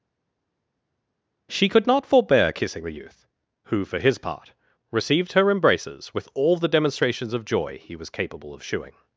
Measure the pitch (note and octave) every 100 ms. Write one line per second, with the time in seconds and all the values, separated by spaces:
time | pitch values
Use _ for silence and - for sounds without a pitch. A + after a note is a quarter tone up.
0 | _ _ _ _ _ _ _ _ _ _
1 | _ _ _ _ _ - G3+ A3+ G#3 C4+
2 | - C4 G3+ B2+ E2+ - G2+ F2+ E2 D2+
3 | C2+ _ _ _ _ _ _ G#2+ F#2 F2
4 | A#2+ A#2 F#2 D2 - _ _ _ _ A2+
5 | - D3+ F3+ F#3+ G3 G3+ D#3 F2+ - C#2+
6 | - G#2 - - D3 F3 E3 D#3 D3+ -
7 | C3 A#2 A#2 A#2 A2 G#2+ D2 C2+ - E2
8 | D#2+ - F2+ D#2+ D2 C#2+ - F2+ C2+ _
9 | _